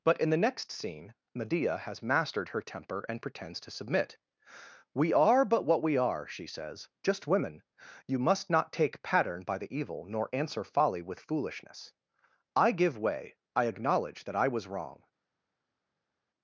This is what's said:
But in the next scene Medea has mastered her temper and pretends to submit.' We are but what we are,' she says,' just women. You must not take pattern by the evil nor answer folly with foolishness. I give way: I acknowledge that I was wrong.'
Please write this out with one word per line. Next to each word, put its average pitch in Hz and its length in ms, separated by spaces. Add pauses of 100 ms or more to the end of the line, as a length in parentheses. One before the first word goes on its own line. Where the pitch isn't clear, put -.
But 165 160
in 160 120
the 160 120
next - 280
scene 85 420 (220)
Medea 113 420
has 98 240
mastered 123 480
her 110 120
temper 95 460
and 117 140
pretends 87 380
to - 120
submit.' 123 460 (800)
We 156 180
are 233 320
but 226 180
what 139 200
we 156 120
are,' 98 300
she - 220
says,' 78 420 (140)
just 196 240
women. 123 340 (460)
You 135 100
must 156 320
not 165 240
take - 300
pattern 95 400
by 95 160
the 107 120
evil 90 340
nor 110 280
answer 151 300
folly 107 400
with 90 160
foolishness. - 760 (640)
I 180 160
give 170 260
way: 104 380 (200)
I 123 100
acknowledge 113 580
that 95 120
I 110 120
was 95 200
wrong.' 82 380 (1400)